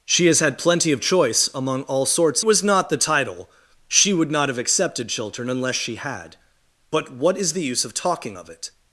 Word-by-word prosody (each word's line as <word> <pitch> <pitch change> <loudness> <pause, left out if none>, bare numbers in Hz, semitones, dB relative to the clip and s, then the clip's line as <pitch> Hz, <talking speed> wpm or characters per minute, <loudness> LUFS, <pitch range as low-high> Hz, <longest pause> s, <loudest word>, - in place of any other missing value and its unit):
"She 175 - +3
has 160 - +5
had 155 -6 +1
plenty 170 -2 +2
of 140 - -2
choice 175 - +3
among 135 -1 -5
all 135 -1 -3
sorts 160 - +2
was 215 -3 +4
not 200 -2 +2
the - - -1
title. - - -1 0.4
She 200 - +6
would 160 -4 -1
not 145 -2 0
have 130 -2 -5
accepted 125 - 0
Chiltern 120 +4 -6
unless 130 0 -3
she 115 - -4
had. - - -11 0.5
But 155 0 -4
what 155 +9 -1
is 195 -5 -1
the 185 - -6
use 125 -4 -1
of - - -14
talking - - -5
of - - -18
it?" - - -13
150 Hz, 210 wpm, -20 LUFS, 130-175 Hz, 0.5 s, She